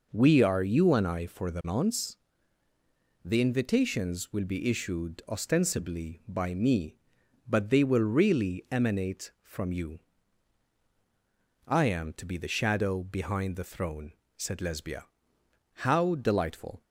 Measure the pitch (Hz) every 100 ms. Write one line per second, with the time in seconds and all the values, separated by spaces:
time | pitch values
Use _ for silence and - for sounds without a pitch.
0 | _ 104 135 151 101 95 95 127 185 127
1 | 92 85 85 - 90 85 85 101 208 -
2 | - - _ _ _ _ _ _ _ _
3 | _ _ 87 113 127 123 127 240 247 -
4 | 90 87 - 107 92 95 123 113 - 85
5 | 85 82 - 110 - 165 180 - 87 85
6 | 82 82 - 95 92 90 123 117 76 _
7 | _ _ _ _ 117 110 104 135 135 127
8 | 107 123 208 160 98 90 _ 127 120 98
9 | 95 95 - _ _ - 92 87 80 80
10 | _ _ _ _ _ _ _ _ _ _
11 | _ _ _ _ _ _ - 156 135 87
12 | 80 - 87 87 82 - 113 104 101 95
13 | 92 95 90 98 95 90 87 - 87 76
14 | 76 _ _ - - 90 87 78 80 67
15 | - _ _ _ _ _ _ - 127 160
16 | 180 160 113 101 82 - - - _